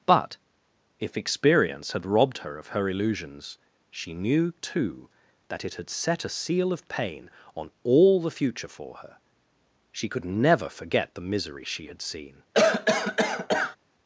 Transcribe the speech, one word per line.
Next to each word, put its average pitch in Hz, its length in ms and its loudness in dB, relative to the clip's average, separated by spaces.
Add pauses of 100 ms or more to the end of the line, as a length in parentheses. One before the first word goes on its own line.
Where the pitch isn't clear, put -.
But, - 320 6 (600)
if - 160 -6
experience 104 760 2
had 87 140 -4
robbed 110 340 4
her 76 180 -10
of 76 120 -16
her 98 200 0
illusions, 92 680 -4 (320)
she - 240 -12
knew, 143 480 0
too, 71 480 -4 (400)
that - 160 -8
it 92 100 -8
had - 140 -12
set - 360 -4
a 156 40 -6
seal 180 440 -2
of - 160 -10
pain 87 420 -8 (240)
on 78 160 -10 (120)
all 175 380 8
the 165 100 -2
future 127 400 -4
for 67 280 -14
her. - 200 -18 (760)
She - 160 -6
could - 160 -4
never 107 440 2
forget 92 460 -2
the 90 60 -10
misery 87 440 -4
she - 220 -10
had 82 140 -16
seen. 71 420 -12 (1600)